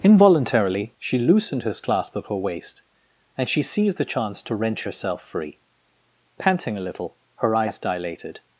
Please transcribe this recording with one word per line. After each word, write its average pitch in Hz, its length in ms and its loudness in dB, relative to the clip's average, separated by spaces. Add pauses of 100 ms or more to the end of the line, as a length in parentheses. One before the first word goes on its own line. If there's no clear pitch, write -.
Involuntarily 127 960 6
she - 200 -2
loosened 143 440 2
his 107 180 -4
clasp 98 340 -2
of 104 120 -6
her 104 100 -4
waist, 92 460 -6 (540)
and 127 120 -4
she 147 140 -2
seized 208 340 -2
the 143 80 -2
chance 107 380 -6
to 117 120 -4
wrench 110 300 -4
herself 95 400 -6
free, 78 360 -8 (800)
panting 175 380 -2
a 98 40 -8
little, 92 360 -8 (200)
her 113 180 0
eyes 110 240 -2
dilated. 87 640 -6 (200)